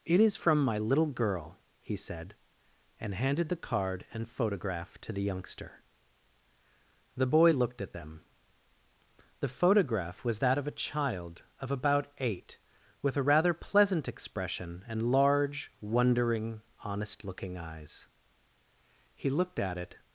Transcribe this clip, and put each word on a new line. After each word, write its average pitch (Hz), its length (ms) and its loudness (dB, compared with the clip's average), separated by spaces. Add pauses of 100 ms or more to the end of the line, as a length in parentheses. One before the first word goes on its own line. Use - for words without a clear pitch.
It 175 140 4
is 214 160 6
from 151 300 4
my 110 140 2
little 131 260 4
girl,' 101 540 -2 (200)
he - 160 -4
said, 87 380 -8 (680)
and 104 140 -4
handed 143 380 0
the 180 60 -2
card 95 580 -4
and 113 120 -4
photograph 95 760 -4
to - 100 -8
the 98 100 -2
youngster. 92 600 -6 (1400)
The 131 80 2
boy 160 260 6
looked 123 300 0
at 92 160 -8
them. 80 280 -10 (1160)
The 135 80 -2
photograph 127 760 2
was 113 180 -2
that 131 180 2
of 139 100 -4
a 131 140 -6
child 95 600 -4 (160)
of 127 120 -4
about 143 360 0 (100)
eight, - 400 -4 (440)
with 135 140 0
a 143 60 2
rather 156 320 4
pleasant 196 520 2
expression 90 800 -6
and 113 260 0
large, 143 680 2
wondering, 113 800 2 (240)
honest 104 400 -4
looking 92 320 -6
eyes. 80 520 -12 (1080)
He 139 140 -4
looked 156 300 -2
at 92 180 -2
it 90 180 -10 (180)